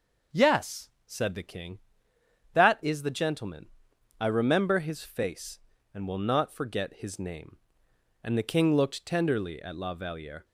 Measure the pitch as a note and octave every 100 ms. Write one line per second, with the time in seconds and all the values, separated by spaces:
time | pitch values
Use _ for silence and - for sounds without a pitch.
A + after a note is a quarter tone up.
0 | _ _ _ D#3 C#4+ F#3 - - - _
1 | _ - G#2+ F#2 F2 F#2 F2 F#2+ _ _
2 | _ _ _ _ _ D#3+ G3 - D3+ D3+
3 | C#3+ C3+ D#3+ D3+ G#2+ D2+ - - _ _
4 | _ _ A2+ A2+ A#2+ E3+ F#3+ F#3+ D#3 D#3
5 | - - G2+ - - - _ _ _ G2+
6 | F#2+ F#2+ G#2 C3+ C#3+ - B2+ G2+ F#2+ -
7 | G#2 - F2+ D#2+ D#2+ - _ _ _ _
8 | _ _ A2+ A2+ A2 E3 D#3+ D3 C#3 -
9 | - E3+ E3+ A#2+ F2+ D2 F2+ E2 F#2 F2
10 | F2+ E2 D2+ D2+ _